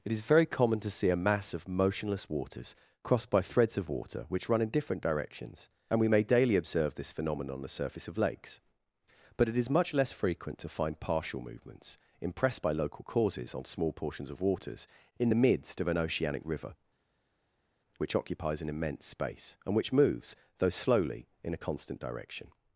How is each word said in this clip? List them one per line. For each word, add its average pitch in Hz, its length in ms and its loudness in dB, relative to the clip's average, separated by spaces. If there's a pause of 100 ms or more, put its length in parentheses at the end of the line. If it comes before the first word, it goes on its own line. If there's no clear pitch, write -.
It 107 80 -4
is 110 100 -2
very 160 260 6
common 113 320 4
to 104 100 -4
see 98 200 2
a 90 120 2
mass 101 320 2
of 82 140 -6
motionless 95 600 0
waters 65 480 -6 (280)
crossed - 260 2
by 95 140 4
threads - 340 2
of 87 100 -4
water, 60 420 -6
which 90 200 -2
run 113 120 4
in 110 100 0
different 117 320 -2
directions, 76 680 -4 (220)
and 113 80 4
we 110 80 4
may 110 160 6
daily 123 320 4
observe 82 400 2
this 71 160 -4
phenomenon 73 420 -2
on 67 80 -8
the 69 140 -6
surface - 320 -4
of 87 100 -6
lakes; 82 420 -2 (760)
but 120 100 4
it 113 80 -4
is 123 220 2
much 175 160 2
less 135 180 2
frequent - 460 -2
to - 180 -10
find 78 240 -2
partial 80 400 -2
movements, 57 600 -12 (200)
impressed - 440 -2
by 80 100 0
local 76 320 -4
causes 90 500 -2
on 67 120 -8
small 82 260 -2
portions 71 380 -6
of 69 100 -12
waters 92 480 -2 (300)
in 120 100 2
the 113 140 4
midst 95 400 2
of 85 80 0
an 85 100 2
oceanic 80 460 -2
river, 78 320 -6 (1200)
which - 160 -2
occupies 78 480 -2
an 76 60 -4
immense 76 360 -4
space, - 640 -8
and 101 80 -2
which - 180 0
moves, 120 420 2 (220)
though 92 160 2
slowly, 76 540 0 (160)
in 85 100 -4
a - 120 -8
constant - 360 -6
direction. - 540 -10 (220)